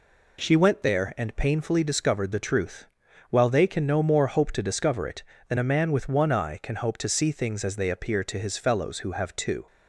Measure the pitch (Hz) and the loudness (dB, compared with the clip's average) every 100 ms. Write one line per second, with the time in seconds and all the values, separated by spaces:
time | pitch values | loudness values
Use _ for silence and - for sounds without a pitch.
0 | _ _ _ - - 160 190 208 - 95 | _ _ _ -10 2 6 6 4 0 0
1 | 95 - 113 - 139 156 - 170 151 139 | -2 -4 -6 0 0 0 0 0 0 0
2 | 143 101 98 101 - 127 82 - - _ | 0 0 -2 -4 0 0 0 -10 -20 _
3 | _ - _ 123 123 135 190 170 143 151 | _ -20 _ 2 4 4 2 2 0 2
4 | 156 151 135 - 147 - 98 - 160 117 | 4 4 2 2 0 -2 -4 -2 -2 -2
5 | 71 - - - _ 120 123 143 165 139 | -6 -8 -20 -20 _ -2 2 0 2 0
6 | - 139 156 117 78 78 - 113 117 - | 0 0 2 2 -2 -8 -8 -4 -4 -2
7 | 110 - 156 - 120 104 98 101 95 90 | -4 0 0 0 -4 -2 -4 -2 -2 -2
8 | - 104 92 101 101 - 127 110 78 - | -2 -2 -2 -6 -6 -2 -2 0 -2 -6
9 | 95 - 92 - - 67 - _ | -6 -6 -6 -6 -4 -6 -8 _